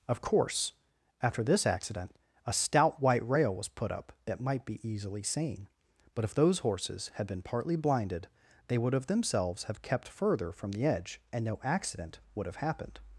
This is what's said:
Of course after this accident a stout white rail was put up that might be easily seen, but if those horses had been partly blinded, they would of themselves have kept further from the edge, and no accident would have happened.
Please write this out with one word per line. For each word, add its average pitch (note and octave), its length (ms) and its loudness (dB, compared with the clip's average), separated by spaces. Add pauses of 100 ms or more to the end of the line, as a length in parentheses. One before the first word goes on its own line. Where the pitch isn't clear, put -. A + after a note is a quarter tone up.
Of - 140 0
course - 520 2 (480)
after A#2 220 0
this D#3+ 220 4
accident F2+ 500 -2 (300)
a A#2+ 80 -2
stout D3+ 480 4
white B2 260 4
rail B2+ 280 4
was F#2+ 120 -6
put - 240 -4
up - 220 -8 (120)
that G2 140 -4
might C3 260 -2
be A2 220 -6
easily G#2 340 -6
seen, G#2+ 480 -4 (460)
but A2+ 100 2
if - 80 -6
those E3+ 260 6
horses - 560 -4
had G#2 120 -2
been G2 140 -4
partly B2 340 -2
blinded, B2 520 0 (400)
they A#2+ 100 2
would B2 160 2
of C3+ 140 0
themselves G#2+ 560 0
have - 180 -6
kept - 260 -2
further B2 440 0
from G2+ 200 -8
the G#2+ 140 -2
edge, G2 360 -2 (100)
and A#2 140 -2
no A2 180 -2
accident C3 560 -4 (160)
would G2+ 100 -2
have F2 120 -8
happened. - 420 -4 (180)